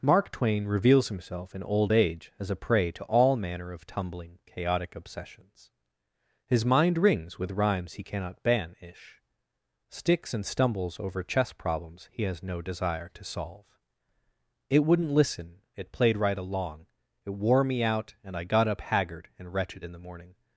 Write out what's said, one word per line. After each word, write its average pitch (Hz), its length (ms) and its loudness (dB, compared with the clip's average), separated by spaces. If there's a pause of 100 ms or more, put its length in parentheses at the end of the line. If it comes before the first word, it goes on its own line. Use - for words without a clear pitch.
Mark 170 280 2
Twain 107 340 0
reveals 113 440 4
himself 92 440 -10
in 95 80 -8
old 104 320 2
age 87 480 2
as 95 100 -6
a 98 60 0
prey 98 340 0
to - 140 -12
all 127 320 4
manner 90 380 -6
of 85 120 -14
tumbling, 87 600 -8
chaotic 87 500 -4
obsessions; - 760 -16 (720)
his 117 180 2
mind 156 340 4
rings 127 400 2
with 92 140 -4
rhymes 98 420 0
he 98 100 -10
cannot 92 380 -6
ban 95 380 0
ish, - 420 -20 (680)
sticks - 440 0
and 107 120 -4
stumbles 98 540 -2
over 95 220 -4
chess - 300 0
problems 82 640 -6
he - 80 -4
has 92 200 -2
no 90 200 -4
desire 85 480 -4
to - 160 -18
solve: 90 520 -10 (920)
"it 147 160 4
wouldn't 165 260 2
listen; 87 520 0 (120)
it - 160 -10
played 117 240 4
right 101 220 0
along. 92 480 -6 (400)
It 101 60 -6
wore 117 340 4
me 127 180 -2
out 110 300 -2 (100)
and 92 140 -8
I 87 80 -6
got 110 220 2
up 104 120 -2
haggard 90 480 -2 (100)
and 90 140 -12
wretched 92 320 -4
in 85 80 -10
the 87 140 -16
morning." 90 320 -16 (200)